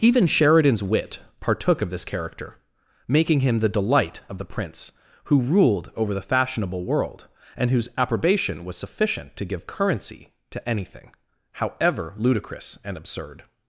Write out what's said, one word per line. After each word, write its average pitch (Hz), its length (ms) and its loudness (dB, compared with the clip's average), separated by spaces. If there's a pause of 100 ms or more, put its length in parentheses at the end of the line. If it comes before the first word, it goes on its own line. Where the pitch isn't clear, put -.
Even 240 220 6
Sheridan's 147 560 4
wit 101 380 -2 (200)
partook - 400 0
of 92 120 -2
this 90 140 -4
character, - 520 -8 (500)
making 151 360 2
him 117 180 2
the 110 80 2
delight 101 640 0
of 98 80 -10
the 92 80 -8
Prince, - 480 -8 (320)
who 143 160 4
ruled 123 520 4
over 104 200 -2
the 98 160 -4
fashionable 95 560 -2
world, 120 420 -4 (260)
and 123 160 -2
whose 120 280 0
approbation 117 640 0
was 90 140 -6
sufficient - 580 -4
to - 80 -6
give 87 220 -6
currency - 680 -4 (200)
to - 180 -8
anything, - 440 -6 (380)
however 107 640 -2
ludicrous - 680 -2
and 98 140 -8
absurd. 78 480 -12 (240)